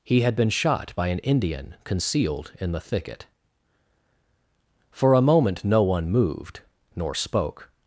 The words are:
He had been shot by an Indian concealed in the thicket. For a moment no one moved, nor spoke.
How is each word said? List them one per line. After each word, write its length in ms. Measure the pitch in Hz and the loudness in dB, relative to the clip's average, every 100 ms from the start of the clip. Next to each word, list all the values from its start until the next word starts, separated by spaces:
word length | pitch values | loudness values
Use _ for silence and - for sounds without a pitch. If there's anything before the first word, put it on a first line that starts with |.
He 180 | - 127 | 2 2
had 140 | 120 | 2
been 140 | 113 110 | 2 0
shot 440 | - 160 135 - - | 0 -2 -2 -4 -4
by 120 | 90 | -2
an 120 | 90 | -2
Indian 560 | 135 139 90 71 69 - | 0 0 0 -4 -10 -16
concealed 680 | - 92 - - 80 73 - - | -6 -4 -2 -2 -2 -4 -10 -8
in 120 | 90 | -6
the 80 | 82 | -6
thicket. 460 | - 110 - 58 - _ _ _ _ _ _ _ _ _ _ _ _ _ _ _ _ | -4 -6 -6 -16 -20 _ _ _ _ _ _ _ _ _ _ _ _ _ _ _ _
For 220 | - 135 | 0 4
a 80 | 131 | 6
moment 420 | 135 165 113 90 | 6 4 2 -2
no 200 | 101 110 | 2 4
one 260 | 95 90 82 | 4 2 0
moved, 520 | 113 95 - - - _ _ _ - | 0 0 -2 -12 -20 _ _ _ -8
nor 200 | 80 | -6
spoke. 560 | 67 - 107 80 - - _ | -6 -4 -2 -4 -8 -20 _